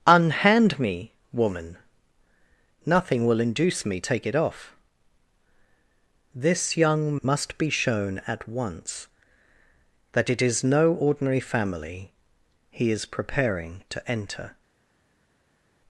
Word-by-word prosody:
"Unhand 175 +5 +7
me, 100 -3 -4 0.2
woman. 90 -8 -2 1.1
Nothing 140 -8 +2
will 115 -1 +3
induce 120 +9 0
me 95 -3 -3
take - - -3
it - - -3
off. - - -2 1.6
This 170 +7 +1
young 155 -2 +2
must 140 +4 -1
be 160 -2 0
shown 100 -8 -1
at 115 -1 -6
once 115 -7 -7 1.0
that - - +1
it 125 0 +1
is 120 -3 +2
no 150 +5 +5
ordinary 140 -4 0
family 95 -6 -5 0.6
he 120 -2 -1
is 105 -1 -2
preparing 95 -9 -3
to - - -8
enter." 110 -5 -7
125 Hz, 105 wpm, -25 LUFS, 105-150 Hz, 1.6 s, Unhand